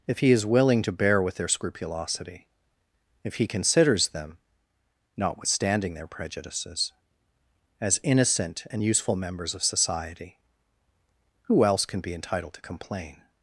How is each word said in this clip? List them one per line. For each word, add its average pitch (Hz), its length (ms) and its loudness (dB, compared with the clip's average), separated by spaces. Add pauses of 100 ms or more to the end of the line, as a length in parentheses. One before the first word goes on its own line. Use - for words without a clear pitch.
If 123 120 -2
he 135 120 6
is 110 140 6
willing 120 380 4
to 104 80 0
bear 101 300 4
with 90 140 -2
their 85 120 -4
scrupulosity, 85 1000 -6 (760)
if 107 120 -6
he 117 100 2
considers 110 640 2
them, 78 300 -12 (760)
notwithstanding 98 760 -2
their 80 140 -10
prejudices, - 840 -8 (880)
as 101 240 0
innocent 123 680 2
and 107 120 -2
useful 107 360 0
members 87 360 -6
of 95 100 -6
society, 85 760 -4 (1040)
who 156 220 4
else 101 200 2
can - 140 -6
be 87 140 -6
entitled 85 400 -6
to - 80 -20
complain? 85 640 -12 (200)